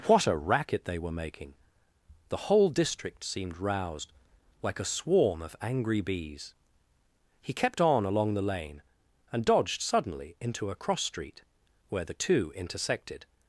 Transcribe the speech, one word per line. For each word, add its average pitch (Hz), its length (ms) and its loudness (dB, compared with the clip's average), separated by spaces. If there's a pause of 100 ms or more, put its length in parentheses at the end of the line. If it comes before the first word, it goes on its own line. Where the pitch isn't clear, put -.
What 214 180 8
a 101 100 4
racket 101 500 0
they 87 120 -4
were 85 140 -4
making! 78 420 -8 (760)
The - 200 -4
whole 196 220 6
district - 520 -2
seemed 92 360 -6
roused 92 560 -2 (480)
like 98 180 -2
a 98 140 -4
swarm 123 480 2
of 80 180 -10
angry 110 400 0
bees. 85 540 -6 (880)
He - 100 -6
kept 247 300 0
on 135 240 4
along 107 260 2
the 101 160 0
lane 76 340 -6 (480)
and 120 140 -2
dodged 208 380 2
suddenly 80 580 -2
into 117 300 -4
a 92 60 -6
cross - 260 -2
street - 400 -8 (480)
where 92 160 -2
the - 80 -10
two 110 420 2
intersected. - 680 -6 (220)